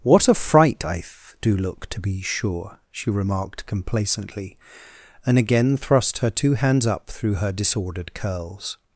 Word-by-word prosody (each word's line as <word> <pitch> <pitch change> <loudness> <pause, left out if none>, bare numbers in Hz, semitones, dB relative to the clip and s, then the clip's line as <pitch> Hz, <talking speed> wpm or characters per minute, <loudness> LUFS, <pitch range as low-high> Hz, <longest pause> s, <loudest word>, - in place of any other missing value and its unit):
'What 185 - +7
a 245 - +9
fright 155 - +5
I - - -4
th - - -19
do 110 -3 +2
look, 95 -2 -6
to - - -8
be 95 -2 -4
sure!' 95 -2 -4
she - - -6
remarked 100 -2 -3
complacently, 100 -1 -4 0.7
and 125 -1 +5
again 120 +3 +3
thrust 135 -2 +2
her 120 - +1
two 140 +6 +2
hands 135 -2 +2
up 110 -4 -2
through 105 -3 -3
her 100 0 -2
disordered 95 -3 -2
curls. 95 -1 -7
105 Hz, 160 wpm, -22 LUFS, 95-125 Hz, 0.7 s, a